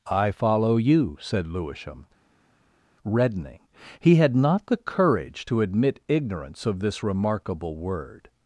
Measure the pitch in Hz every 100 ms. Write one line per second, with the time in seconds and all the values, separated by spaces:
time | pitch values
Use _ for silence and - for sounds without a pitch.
0 | - 95 104 - 113 110 113 113 117 160
1 | 104 73 - 104 82 90 78 - - 71
2 | - _ _ _ _ _ _ _ _ _
3 | 107 117 127 95 67 - _ _ - -
4 | 170 165 151 127 143 190 - 240 - -
5 | 185 104 69 - - 113 104 101 135 -
6 | - 156 127 87 69 - 117 95 104 -
7 | 107 95 107 107 - 85 85 78 87 90
8 | 67 - - _